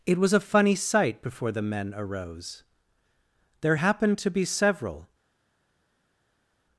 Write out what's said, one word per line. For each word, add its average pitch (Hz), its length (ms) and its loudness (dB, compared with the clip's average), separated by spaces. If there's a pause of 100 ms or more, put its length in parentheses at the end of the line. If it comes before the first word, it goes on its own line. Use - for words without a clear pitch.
It 175 120 2
was 190 160 2
a 208 60 6
funny 202 340 4
sight 175 480 0
before 120 300 -6
the 107 100 -4
men 104 340 -4
arose. 92 680 -10 (960)
There 156 140 2
happened 202 460 2
to 190 120 -2
be 185 140 0
several 107 640 -2 (1700)